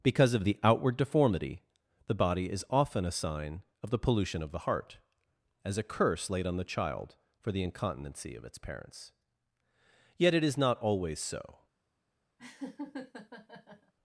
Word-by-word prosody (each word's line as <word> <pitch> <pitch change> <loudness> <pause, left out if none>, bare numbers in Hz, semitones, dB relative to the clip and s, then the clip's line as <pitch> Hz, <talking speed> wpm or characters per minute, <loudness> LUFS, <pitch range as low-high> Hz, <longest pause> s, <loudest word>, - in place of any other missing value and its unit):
Because 130 -1 +6
of 120 -6 +2
the 105 +1 +1
outward 115 +3 +5
deformity, 140 0 +2 0.5
the - - 0
body 90 +1 +1
is 100 +1 -5
often 130 -7 +2
a 85 - -2
sign 75 +1 -5 0.2
of 100 - -9
the 120 - +1
pollution 105 -9 0
of 75 -2 -8
the - - -9
heart, - - -3 0.7
as 100 +3 -4
a 110 - 0
curse - - 0
laid 90 0 -2
on 90 -1 -2
the 90 - -3
child 90 - -5 0.2
for - - -3
the 95 -1 -2
incontinency 70 -5 -6
of - - -15
its - - -15
parents. 60 - -13 1.0
Yet 175 -1 +5
it 165 - +4
is 145 -4 +2
not 130 -4 +2
always 95 -8 -1
so. - - -7
100 Hz, 155 wpm, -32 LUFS, 90-125 Hz, 1.0 s, Because